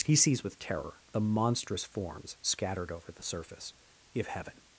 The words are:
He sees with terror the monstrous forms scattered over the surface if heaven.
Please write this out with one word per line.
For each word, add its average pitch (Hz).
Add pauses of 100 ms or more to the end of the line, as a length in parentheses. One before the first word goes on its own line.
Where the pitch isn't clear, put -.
He 156
sees 143
with -
terror 78 (100)
the 110
monstrous 107
forms -
scattered 92
over 85
the -
surface - (400)
if 123
heaven. - (160)